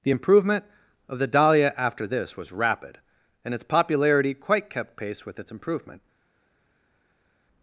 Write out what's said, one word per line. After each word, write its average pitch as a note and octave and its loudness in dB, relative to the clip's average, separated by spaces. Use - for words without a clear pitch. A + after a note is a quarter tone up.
The C3+ 0
improvement G3 4
of B2+ -10
the C3 -2
Dahlia D3 4
after A#2+ -4
this G#2+ -6
was F2 -14
rapid, F#2+ -4
and A#2+ -6
its A#2 -10
popularity C#3+ 2
quite G3 -4
kept - -10
pace G#2 -10
with G2 -14
its - -16
improvement. B2+ -10